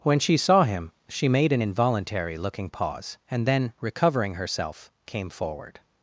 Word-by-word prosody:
When 145 -2 +5
she 160 +4 +4
saw 185 +5 +7
him 85 - -4
she 140 - 0
made 140 +5 +4
an 130 -4 +3
involuntary 105 -6 -1
looking 95 +2 -6
pause, - - -6
and 120 -2 -2
then 130 -3 +2
recovering 115 - +1
herself, - - -6
came 95 -3 -6
forward. 75 -2 -9
115 Hz, 160 wpm, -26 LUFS, 95-135 Hz, -, saw